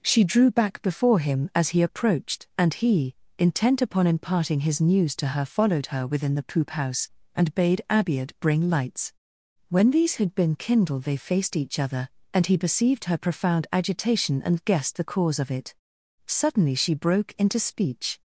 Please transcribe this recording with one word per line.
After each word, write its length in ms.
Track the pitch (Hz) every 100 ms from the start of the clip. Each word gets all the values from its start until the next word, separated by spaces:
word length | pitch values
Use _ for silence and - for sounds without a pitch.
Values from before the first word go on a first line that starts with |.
She 220 | - 226
drew 260 | 180 233 254
back 320 | 240 208 -
before 380 | 190 - 247 202
him 300 | 147 135 135
as 160 | - 165
he 120 | 175
approached, 680 | 170 - 233 156 - - - -
and 160 | 175
he, 420 | - 240 190 131 - - -
intent 440 | 175 - 233 262
upon 260 | 254 190 175
imparting 540 | 165 - 180 165 147
his 200 | 151 151
news 340 | 165 190 160 -
to 100 | 139
her, 160 | 143
followed 420 | 139 - 214 160 -
her 200 | 135 127
within 280 | 143 139
the 80 | 143
poop 280 | - 165 147
house, 380 | 156 131 127 - - -
and 180 | - 165
bade 280 | - 175 180 -
Abiad 440 | 214 180 135 135 _
bring 300 | 160 151 175
lights. 440 | 160 127 - - _ _ _ _ _ _
When 220 | 180 226
these 240 | 311 330
had 200 | - 190
been 200 | - 165
kindled 480 | 156 - 240 170 135
they 140 | 139 139
faced 380 | - 185 185
each 240 | - - -
other, 300 | 135 131 131 - -
and 140 | 190 170
he 100 | 180
perceived 480 | 175 - 240 269
her 120 | - 170
profound 500 | 180 160 180 170 -
agitation 680 | 185 180 180 226 226 - 135
and 240 | - 170
guessed 320 | - 170 - -
the 60 |
cause 360 | 165 196 170 151
of 120 | 135
it. 240 | 131 - _ _ _ _ _
Suddenly 500 | - - 302 226 147
she 180 | 127 -
broke 400 | 147 165 190 208 -
into 220 | 202 233
speech. 640 | - - 170 120 - - _